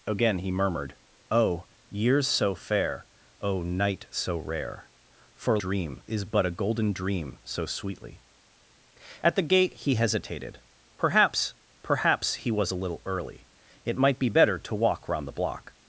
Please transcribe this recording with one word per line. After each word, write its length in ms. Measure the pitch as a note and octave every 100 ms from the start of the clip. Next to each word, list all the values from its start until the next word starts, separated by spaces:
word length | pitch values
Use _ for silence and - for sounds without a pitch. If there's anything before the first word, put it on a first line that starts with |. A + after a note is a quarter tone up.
| -
Again 320 | G#2 A2+ F#2+
he 120 | F#2+
murmured: 440 | F#2 G2 D#2+ C#2+ - _ _ _
"Oh, 360 | A2+ G#2+ F2 - _ _
years 380 | G2+ A2+ C#3 C3+
so 280 | - G#2
fair; 500 | F#2 - G#2 E2 B1+ - _ _ _
oh, 200 | G2+ F#2+
night 460 | F2 F2+ G2+ F#2+ -
so 280 | - - E2+
rare! 520 | D#2 D#2+ B1 G1+ - _ _ _ -
For 220 | _ - G#2+
dream 460 | F#2 G2 D#2+ B1+ -
is 180 | A2
but 220 | G2 G#2+ F2+
a 40 |
golden 420 | F2 G#2 A2+ G#2+
dream 460 | G2 F#2 F#2+ C#2+ A#1+
so 220 | - - D#2+
sweetly." 540 | - G2 G2 A1+ - _ _ _ _ _ _ _ _ - -
At 120 | -
the 60 | G3+
gate 320 | D#3 F#3 F#3
he 220 | - -
hesitated. 640 | A#2 A#2 G#2 - F2 - - _ _ _ -
Perhaps 560 | D#3 G3 F#3 - - - _ _
perhaps 520 | - C3+ E3+ C#3 -
he 160 | - A#2+
was 200 | G#2+ F#2
a 40 |
little 260 | F#2 F#2 D#2+
early. 400 | G2 F#2+ C2 - - _ _ -
It 120 | - G2+
might 200 | C#3 C3
be 120 | B2+
better 280 | B2+ C3+ F2+
to 160 | -
walk 340 | G#2+ A2 E2+ -
round 200 | D#2+ C#2
the 40 |
block. 420 | D2 F2 - - _